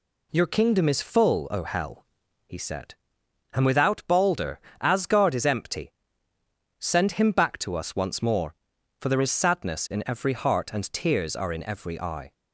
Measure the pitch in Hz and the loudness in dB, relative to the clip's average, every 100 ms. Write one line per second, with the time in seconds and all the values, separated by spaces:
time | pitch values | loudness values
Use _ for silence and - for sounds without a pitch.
0 | _ _ _ 156 170 - 233 196 139 139 | _ _ _ 0 2 4 4 4 4 2
1 | - 233 208 95 71 98 82 90 76 - | 0 4 4 4 -2 -6 -2 -4 -4 -10
2 | _ _ _ _ _ 87 - 73 - - | _ _ _ _ _ -10 -8 -8 -10 -20
3 | _ _ _ _ _ - 131 131 165 214 | _ _ _ _ _ 0 2 4 2 0
4 | - 175 196 160 76 69 - - 147 190 | 0 2 4 0 -4 -6 -18 -4 0 0
5 | 180 208 196 127 143 127 - - 71 _ | 2 4 4 2 0 0 -6 -10 -10 _
6 | _ _ _ _ _ _ _ _ - 175 | _ _ _ _ _ _ _ _ 0 0
7 | 196 - 220 190 156 - - 85 - - | 0 2 2 2 0 -2 -6 -4 -4 -2
8 | 92 - 117 104 78 - _ _ _ _ | -2 0 0 0 -2 -8 _ _ _ _
9 | 135 131 135 - 175 175 92 78 - 104 | -2 0 0 0 0 0 -4 -6 -6 -6
10 | - 120 135 123 143 92 - 107 92 - | -4 -4 -4 -2 0 0 -2 -8 -8 -4
11 | 170 120 80 - 92 82 80 104 90 85 | 0 0 -2 -6 -4 -6 -6 -8 -8 -6
12 | 87 78 65 _ _ | -6 -8 -12 _ _